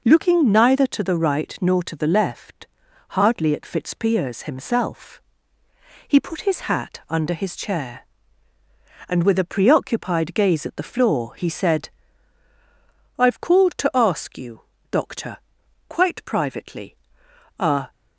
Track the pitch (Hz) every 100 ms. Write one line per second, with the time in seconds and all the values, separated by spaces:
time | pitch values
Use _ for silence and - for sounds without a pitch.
0 | 220 320 - 349 262 208 247 269 269 -
1 | 190 175 160 143 - - 180 185 175 151
2 | 156 202 160 - - _ - _ _ _
3 | _ - 202 233 156 147 - 165 - -
4 | 226 226 135 120 - 131 - 240 214 -
5 | - - _ _ _ _ _ _ _ -
6 | _ 277 - 320 - 370 - 165 117 -
7 | _ 160 156 170 185 - - 180 127 117
8 | _ _ _ _ _ _ _ _ _ -
9 | - 175 175 180 175 - 196 311 - 233
10 | - 170 160 - 202 160 - - - -
11 | 247 139 117 - 175 - 180 156 - _
12 | _ _ _ _ _ _ _ _ _ _
13 | _ - 247 - - 359 370 - 277 254
14 | 220 160 - - 123 113 _ _ _ 165
15 | - - 123 101 _ _ _ _ _ -
16 | 359 - - 202 143 117 - - 101 _
17 | _ _ _ _ _ - 180 143 135 _
18 | _